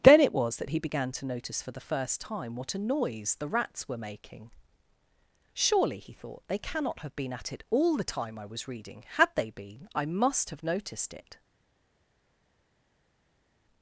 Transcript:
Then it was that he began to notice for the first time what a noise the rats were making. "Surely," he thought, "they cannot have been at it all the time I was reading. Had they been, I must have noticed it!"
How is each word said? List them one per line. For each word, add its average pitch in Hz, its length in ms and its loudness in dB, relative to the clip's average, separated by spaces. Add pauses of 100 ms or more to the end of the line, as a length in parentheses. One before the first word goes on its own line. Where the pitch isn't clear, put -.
Then 294 160 12
it 311 140 6
was 120 240 0
that - 120 -6
he 156 100 -2
began 139 340 -2
to - 120 -8
notice 127 360 -6
for - 100 -10
the 127 80 -12
first 135 400 -4
time 135 360 -8
what 123 180 -6
a 196 60 -4
noise 202 560 -2
the 151 120 -6
rats - 400 -4
were 127 100 -4
making. 110 520 -12 (1040)
"Surely," 262 460 2
he - 140 -16
thought, - 340 -14
"they 190 100 -2
cannot - 420 -6
have - 160 -12
been 131 180 -4
at - 200 -10
it - 160 -14
all 311 280 2
the 214 60 -2
time 113 360 -6
I 104 60 -10
was 110 220 -10
reading. 107 360 -12 (140)
Had 339 180 4
they 110 160 -2
been, 104 420 -14
I 147 120 -2
must 208 440 0
have - 140 -12
noticed 170 500 -6
it!" - 240 -18 (2500)